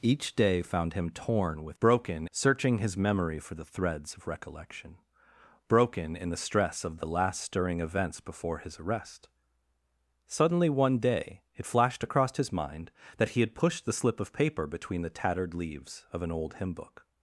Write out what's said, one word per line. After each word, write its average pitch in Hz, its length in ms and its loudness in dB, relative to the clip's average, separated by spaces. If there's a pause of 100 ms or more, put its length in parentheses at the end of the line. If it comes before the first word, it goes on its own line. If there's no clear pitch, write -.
Each 123 320 0
day 92 280 4
found 85 300 -2
him 85 180 -2
torn 85 520 0
with 76 160 -12
broken, 113 520 4
searching 127 480 2
his 98 180 -2
memory 92 440 2
for - 140 -12
the 80 100 -12
threads 80 500 -4
of - 140 -10
recollection, 78 680 -12 (720)
broken 107 480 4
in 90 140 -4
the 85 80 -2
stress - 480 0
of 82 140 -6
the 80 80 -6
last 90 340 0
stirring 90 400 -2
events 85 400 -2
before 82 380 -6
his - 200 -12
arrest. 98 480 -6 (1000)
Suddenly 170 440 2
one 131 300 4
day 117 440 0 (140)
it - 80 -8
flashed 123 380 2
across - 340 0
his - 160 -2
mind 78 380 -6 (260)
that 110 140 2
he 120 100 2
had 110 140 2
pushed - 300 0
the 113 80 0
slip - 280 0
of 98 100 -4
paper 147 360 0
between 85 340 -4
the 85 80 -2
tattered 90 440 0
leaves 80 600 -8
of 85 100 -4
an 85 80 -4
old 80 240 -4
hymn 92 180 -4
book. - 320 -14 (180)